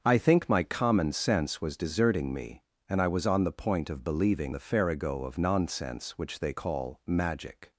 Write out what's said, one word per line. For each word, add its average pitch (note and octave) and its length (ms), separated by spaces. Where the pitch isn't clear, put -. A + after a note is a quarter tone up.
I B2 140
think E3 320
my F#2+ 140
common G2 480
sense D#2+ 500
was D2+ 160
deserting E2+ 560
me, B1 300
and G2 100
I F#2 80
was F2 200
on G2 160
the F2 80
point F2 400
of C#2 120
believing D#2 520
the C#2+ 80
farrago D#2+ 640
of C2 160
nonsense E2+ 800
which - 220
they D2+ 120
call C2+ 540
magic. F2 760